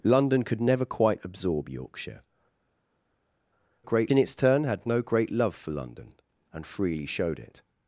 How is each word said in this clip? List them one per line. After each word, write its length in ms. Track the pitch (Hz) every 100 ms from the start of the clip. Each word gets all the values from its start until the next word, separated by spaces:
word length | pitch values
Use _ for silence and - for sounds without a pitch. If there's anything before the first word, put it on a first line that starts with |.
London 400 | 107 127 139 131
could 160 | 120 110
never 260 | 120 127
quite 380 | 127 - 110 104
absorb 460 | 92 87 95 76 67
Yorkshire, 520 | 64 64 - - 53 _ _ _ _ _ _ _ _ _ _ _ _ _ _ _ _
great, 300 | - 113 113
in 80 | 135
its 160 | 131
turn 300 | - 131 139
had 200 | 147 98
no 160 | 120 120
great 300 | 120 113 113
love 240 | 113 113
for 160 | - -
London 420 | 73 62 58 55 _ _ _ _
and 140 | 80 80
freely 400 | - 95 78 73
showed 320 | - 87 65
it. 240 | 57 - _ _